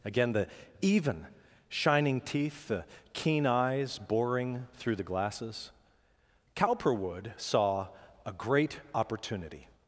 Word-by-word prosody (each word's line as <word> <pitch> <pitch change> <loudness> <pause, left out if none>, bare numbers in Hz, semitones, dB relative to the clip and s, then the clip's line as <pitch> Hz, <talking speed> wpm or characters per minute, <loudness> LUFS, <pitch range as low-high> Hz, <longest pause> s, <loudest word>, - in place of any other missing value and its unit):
Again 120 +4 +2
the 105 -5 +1 0.3
even, 185 - +3 0.4
shining 145 -4 +4
teeth, 145 +1 -3
the 100 -8 -2 0.3
keen 155 -2 +2
eyes 130 +1 +2
boring 125 +4 -1
through 120 -3 -2
the 100 - -5
glasses. 105 +5 -4 0.8
Cowperwood 95 +4 +1
saw 95 -2 +2 0.4
a 110 - -7
great 140 - +1
opportunity. 110 -6 -4
120 Hz, 105 wpm, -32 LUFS, 105-135 Hz, 0.8 s, shining